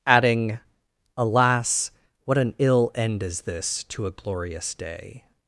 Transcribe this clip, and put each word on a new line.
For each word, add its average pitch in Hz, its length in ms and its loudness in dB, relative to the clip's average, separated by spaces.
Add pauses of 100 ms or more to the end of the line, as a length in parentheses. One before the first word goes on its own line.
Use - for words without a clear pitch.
adding, 117 520 4 (560)
"Alas, 123 760 2 (340)
what 135 120 2
an 123 200 0
ill 127 380 2
end 110 260 -2
is 90 200 -6
this - 440 -8
to - 220 -8
a 95 40 -4
glorious 87 640 -8
day!" 87 520 -14 (240)